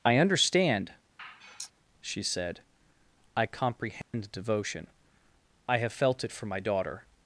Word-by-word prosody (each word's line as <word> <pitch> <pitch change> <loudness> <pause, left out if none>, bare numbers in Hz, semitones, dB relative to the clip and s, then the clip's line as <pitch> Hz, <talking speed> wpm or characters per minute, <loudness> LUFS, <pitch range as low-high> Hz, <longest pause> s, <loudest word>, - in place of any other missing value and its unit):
"I 120 +1 +7
understand," 180 - +5 1.1
she - - -5
said; 90 -2 -2 0.8
"I - - +4
comprehend 115 -3 -5
devotion; 105 +1 -3 0.8
I 125 -1 +4
have 115 -1 -2
felt 130 +2 +1
it - - -4
for 115 - -9
my 95 -2 -4
daughter. 95 -2 -2
115 Hz, 115 wpm, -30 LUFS, 100-130 Hz, 1.1 s, I